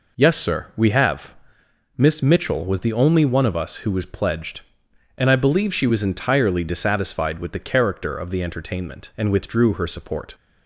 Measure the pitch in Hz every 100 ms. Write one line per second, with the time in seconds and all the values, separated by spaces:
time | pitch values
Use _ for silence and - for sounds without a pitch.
0 | _ - 147 165 - 78 - - 110 117
1 | 117 71 - - - _ _ _ _ -
2 | 139 156 131 170 - 78 92 95 117 110
3 | 143 165 143 127 127 85 80 - 107 95
4 | 87 - 95 80 80 - - _ _ _
5 | _ - 131 131 139 170 208 - 123 110
6 | 101 90 - 139 110 90 82 87 107 101
7 | 95 - 78 80 85 90 - 131 113 90
8 | 80 71 87 92 87 85 - 92 85 67
9 | - - 104 98 - 117 117 90 85 -
10 | - 76 - - _ _